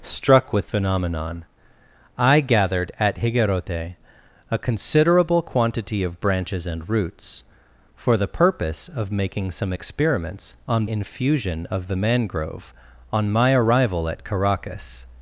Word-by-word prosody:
Struck 135 Hz, -2 st, +4 dB
with 100 Hz, -3 st, -1 dB
phenomenon, 85 Hz, -5 st, -2 dB, 0.7 s
I 135 Hz, +5 st, +6 dB
gathered 95 Hz, -, +2 dB
at 105 Hz, 0 st, +1 dB
Higuerote 95 Hz, -7 st, -1 dB, 0.6 s
a -, -, +1 dB
considerable 170 Hz, -, +3 dB
quantity 115 Hz, -7 st, -1 dB
of 90 Hz, -1 st, -6 dB
branches 95 Hz, -2 st, -1 dB
and 80 Hz, -1 st, -7 dB
roots, 105 Hz, -6 st, -3 dB, 0.5 s
for 120 Hz, -, +2 dB
the 100 Hz, -2 st, 0 dB
purpose 160 Hz, -, +1 dB
of 105 Hz, -3 st, -4 dB
making 95 Hz, -1 st, -3 dB
some 90 Hz, +2 st, -2 dB
experiments 100 Hz, -, -2 dB
on 115 Hz, -3 st, +1 dB
infusion 105 Hz, -, -2 dB
of 95 Hz, -1 st, -4 dB
the 95 Hz, -, -3 dB
mangrove, 100 Hz, -7 st, -2 dB, 0.4 s
on 105 Hz, -1 st, 0 dB
my 120 Hz, +4 st, +4 dB
arrival 115 Hz, -9 st, +3 dB
at 80 Hz, -, -6 dB
Caracas. 95 Hz, -, -3 dB
100 Hz, 120 wpm, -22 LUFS, 90-120 Hz, 0.7 s, I